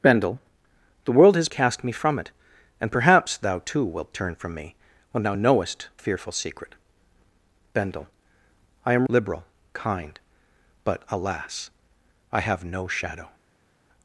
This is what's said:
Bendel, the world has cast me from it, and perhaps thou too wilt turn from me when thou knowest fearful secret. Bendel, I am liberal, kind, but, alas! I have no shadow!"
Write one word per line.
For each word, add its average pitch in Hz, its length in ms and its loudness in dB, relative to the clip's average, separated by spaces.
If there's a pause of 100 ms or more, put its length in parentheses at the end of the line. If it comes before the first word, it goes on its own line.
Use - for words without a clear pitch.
Bendel, 113 400 4 (640)
the - 60 0
world 170 240 8
has 165 160 0
cast - 320 -2
me 123 80 -4
from 151 260 -2
it, 87 140 -8 (500)
and 110 120 -4
perhaps 160 440 4
thou 92 280 -4
too 147 200 -2
wilt 82 280 -8
turn 90 240 -6
from 85 180 -10
me 78 220 -14 (340)
when 110 140 -4
thou 101 100 -2
knowest 104 640 0
fearful - 360 -6
secret. - 440 -12 (1000)
Bendel, 90 340 -6 (760)
I 123 80 2
am 123 160 2
liberal, 101 340 0 (300)
kind, 87 480 -6 (640)
but, 98 160 -2 (100)
alas! 90 600 -8 (600)
I 113 80 -2
have 92 240 -4
no 90 240 -8
shadow!" - 420 -10 (760)